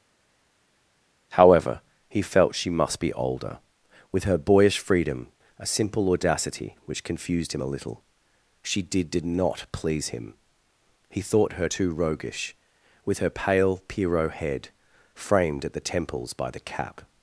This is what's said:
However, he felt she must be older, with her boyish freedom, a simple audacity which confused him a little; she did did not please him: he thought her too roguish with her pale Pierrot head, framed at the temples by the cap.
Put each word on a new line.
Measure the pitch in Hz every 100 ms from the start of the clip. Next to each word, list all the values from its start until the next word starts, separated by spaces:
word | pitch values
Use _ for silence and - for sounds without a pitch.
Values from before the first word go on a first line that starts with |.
| _ _ _ _ _ _ _ _ _ _ _ _ _
However, | - 90 85 62 58 _ _ _
he | 107
felt | 95 95 85 -
she | 92
must | 82 76 -
be | 82
older, | - 64 64 - - _ _ _ - _
with | 95
her | 98 87
boyish | 73 98 101 -
freedom, | - 90 73 64 62 _ _ -
a | 107
simple | - 107 110 95
audacity | 90 87 78 78 - 52 - -
which | 73
confused | - 85 - 87 78
him | -
a | 65
little; | 69 - - _ _ _ _ _ _
she | - 104
did | 87 95 80
did | 87 82
not | 85 87 - -
please | - 80 78 -
him: | 60 53 - _ _ _ _ _ _ _
he | 101
thought | - 110 104
her | - 82
too | - 92
roguish | 80 80 78 - - - - _ _ _ _ -
with | 98
her | 90
pale | - - 95 95 92 -
Pierrot | - 90 85 80
head, | - 78 67 - _ _ _ _
framed | - - 101 85 71
at | 76
the | -
temples | - 90 76 65 60
by | - 62
the | -
cap. | - - 62 - - _